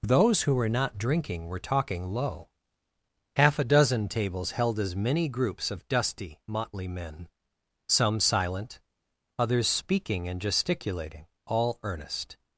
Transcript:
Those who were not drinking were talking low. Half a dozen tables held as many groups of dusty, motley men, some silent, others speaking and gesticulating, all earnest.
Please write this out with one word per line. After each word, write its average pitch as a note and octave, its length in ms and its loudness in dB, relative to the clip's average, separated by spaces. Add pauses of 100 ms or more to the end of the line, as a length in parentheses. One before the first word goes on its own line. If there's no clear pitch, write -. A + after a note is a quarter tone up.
Those E3 400 4
who C#3+ 120 4
were A#2 140 2
not B2 280 0
drinking A2 480 -2
were F2 140 -4
talking F#2+ 480 -2
low. G#2 420 -4 (840)
Half C#3+ 240 6
a D3 40 0
dozen B2 460 4
tables F#2 420 -4
held A#2 280 0
as F#2+ 160 -2
many C#3 340 0
groups A#2+ 400 -4
of - 180 -6
dusty, A2 600 -2
motley G#2+ 400 -6
men, E2+ 420 -8 (580)
some A2 320 4
silent, F#2+ 600 0 (580)
others A#2+ 300 2
speaking F#2+ 600 -2
and F2+ 120 -4
gesticulating, F2 840 -4 (180)
all A#2 380 0
earnest. - 540 -8 (200)